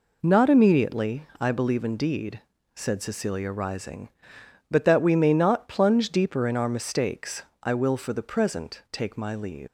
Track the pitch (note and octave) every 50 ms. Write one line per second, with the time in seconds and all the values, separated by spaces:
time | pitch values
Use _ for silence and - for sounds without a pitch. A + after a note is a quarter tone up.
0 | _ _ _ _ - E3 F#3 G#3+ B3 C4+ D4 B3+ A3 G3+ F3 C#3 A2+ - - A2+
1 | A2 G#2+ A#2 C#3+ D#3 _ - - A#2+ B2 B2 B2 B2+ B2 B2 A#2+ A2+ A2+ A2+ A2
2 | C#3 D#3+ D3 G#2+ A2 G#2+ - A2 _ _ _ _ _ _ _ - - - G#2 G2
3 | - - G#2+ - - G#2 G2 F#2+ G2 G2 G2 G#2 G2 F#2+ F#2+ F#2 - - - G2+
4 | G2+ - _ _ _ - - - - - _ _ _ _ - D3+ - E3+ E3 D#3
5 | D3 F3 E3 E3 D#3+ D3+ D3+ D#3 E3+ F#3 A#3+ - - - - - G3 G3+ A3+ A#3
6 | A3+ - - F#3 F#3+ - - C3+ A#2+ A#2+ A#2+ B2 A#2+ A#2+ A#2+ A2+ - - - D3
7 | B2 G2+ - - - - - - - _ _ _ - A#2+ B2 B2 C3 C3+ C3+ B2
8 | - - A2+ A#2 - - - A3+ A3 G3 - - D#2+ D#2+ - - _ _ - -
9 | A#2 G2+ - - G#2+ G#2+ A2 G#2+ G#2 F#2+ E2+ C#2+ C2+ -